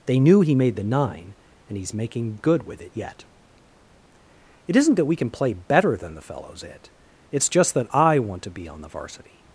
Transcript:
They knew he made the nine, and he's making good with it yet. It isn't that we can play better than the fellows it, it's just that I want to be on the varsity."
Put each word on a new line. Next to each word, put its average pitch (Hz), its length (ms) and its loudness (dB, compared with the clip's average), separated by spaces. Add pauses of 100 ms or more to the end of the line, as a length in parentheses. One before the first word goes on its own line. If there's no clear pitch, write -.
They 131 140 2
knew 175 220 8
he 151 140 2
made 127 200 2
the 98 80 -6
nine, 101 520 -4 (320)
and 104 100 -10
he's 92 160 -10
making 113 480 -6
good 160 220 0
with - 200 -16
it - 120 -20
yet. - 300 -12 (1400)
It 175 100 0
isn't 285 200 4
that 165 100 2
we 160 100 0
can 120 140 -4
play 127 240 -2
better 139 420 2
than 82 180 -14
the 76 80 -18
fellows - 400 -16
it, - 280 -20 (400)
it's 143 180 -2
just 175 260 2
that 123 160 -2
I 156 280 4
want 98 260 -4
to 101 60 -10
be 87 180 -14
on 76 140 -16
the 76 60 -16
varsity." - 560 -16 (120)